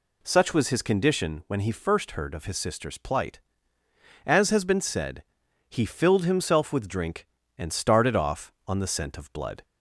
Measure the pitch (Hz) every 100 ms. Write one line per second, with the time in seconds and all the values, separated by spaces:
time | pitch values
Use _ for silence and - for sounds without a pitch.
0 | _ _ - 180 185 165 127 123 - 101
1 | 95 - 82 78 - 101 104 113 - 208
2 | - - 73 80 - - 90 - 76 -
3 | - 131 87 - _ _ _ _ _ _
4 | _ - - 170 208 214 185 190 - 95
5 | 69 69 _ _ _ _ _ - 107 -
6 | 170 190 170 185 - 160 151 143 98 95
7 | 82 - _ _ _ - 82 - - 113
8 | 120 104 73 73 - _ - 98 95 -
9 | 73 - 76 76 60 50 _ _